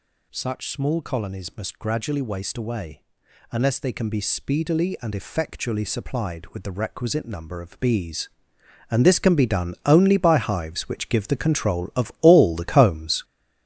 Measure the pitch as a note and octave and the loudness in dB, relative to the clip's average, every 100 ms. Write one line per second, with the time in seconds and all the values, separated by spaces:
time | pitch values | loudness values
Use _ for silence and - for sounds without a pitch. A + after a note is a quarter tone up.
0 | _ _ _ - B2+ C3 - - C#3+ E3 | _ _ _ -10 -8 -8 -10 -4 -2 -2
1 | - B2 G2+ F#2+ F2 - G2 - G#2+ A2+ | -4 -4 -4 -8 -10 -12 -12 -8 -4 -4
2 | A2 C#3+ A#2+ F#2+ G2 - A2 A#2 E2 C#2+ | -2 -4 -4 -6 -6 -8 -6 -8 -10 -14
3 | _ _ _ _ _ A#2 C3+ - C3+ - | _ _ _ _ _ -2 0 -2 -6 -4
4 | A2 G#2+ - - - D3 D#3+ D#3+ F#3 - | -4 -4 -6 -8 -4 -4 -2 -2 -2 -4
5 | A2+ G2+ - - D#3 - B2 G#2+ G#2 - | -6 -8 -6 -4 -4 -6 -4 -4 -4 -6
6 | - B2+ G2+ E2 - G2+ G2 F2+ G#2+ - | -6 -4 -4 -8 -12 -10 -8 -6 -6 -4
7 | A#2+ D3 - F2+ D#2+ F2 E2+ - B2+ A2 | -4 -4 -6 -10 -8 -10 -10 -4 0 0
8 | E2+ D#2 - _ _ _ _ _ _ A#2 | -2 -10 -12 _ _ _ _ _ _ 4
9 | C#3+ F#3 F#3+ D#3+ B2 F#2+ F2 - - D#3+ | 4 4 2 2 2 0 -2 -4 4 6
10 | G3 G3 E3+ D3+ - F#2+ D#2+ E2 - - | 6 4 4 2 0 -4 -4 -10 -8 -8
11 | - A2+ - C#3 D#3 D3+ G#2+ F2 F2+ - | -2 -2 0 -2 0 0 0 -2 -4 -4
12 | A#2 - E3 F3 F#2 E2 E2+ D3 A2+ D#2 | -6 6 8 10 6 0 2 6 6 4
13 | D#2 - - _ _ _ | -6 -8 -8 _ _ _